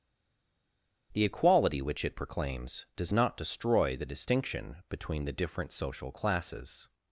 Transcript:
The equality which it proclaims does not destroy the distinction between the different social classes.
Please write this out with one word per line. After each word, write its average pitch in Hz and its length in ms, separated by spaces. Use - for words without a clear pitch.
The 107 120
equality 101 560
which 71 240
it - 120
proclaims 65 720
does 90 160
not 117 280
destroy 80 580
the 69 100
distinction 69 840
between 76 340
the 71 80
different 82 400
social 67 400
classes. - 800